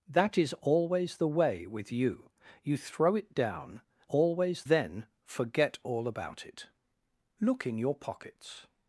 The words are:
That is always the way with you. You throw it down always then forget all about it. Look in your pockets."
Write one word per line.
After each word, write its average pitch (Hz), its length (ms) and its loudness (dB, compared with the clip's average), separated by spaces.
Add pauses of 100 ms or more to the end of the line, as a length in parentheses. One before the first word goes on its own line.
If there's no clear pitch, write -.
That 180 280 2
is 156 260 4
always 170 560 2
the 165 100 2
way 143 400 0
with 107 240 -8
you. 120 400 0 (320)
You 147 120 0
throw 165 400 0
it 208 200 -6
down 107 480 -4 (260)
always 170 560 2
then 110 440 2 (160)
forget 131 580 0
all 120 280 -4
about 87 360 -10
it. - 220 -18 (720)
Look 254 260 0
in 113 140 -4
your 131 160 0
pockets." - 720 -14 (220)